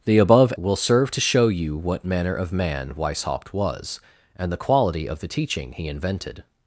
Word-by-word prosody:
The 110 -1 +4
above 115 +4 +8
will 100 +3 -1
serve 120 +6 +3
to - - -3
show 120 -4 +5
you 85 -7 -3
what 90 +4 -4
manner 90 0 -1
of 95 -2 -5
man 70 -8 -3
Weishaupt - - -4
was, - - -4 0.4
and 90 -1 -5
the 85 - -3
quality 95 -11 +1
of 80 - -8
the - - -8
teaching 140 - -4
he 85 - -9
invented. 85 +6 -7
90 Hz, 190 wpm, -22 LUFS, 80-115 Hz, 0.4 s, above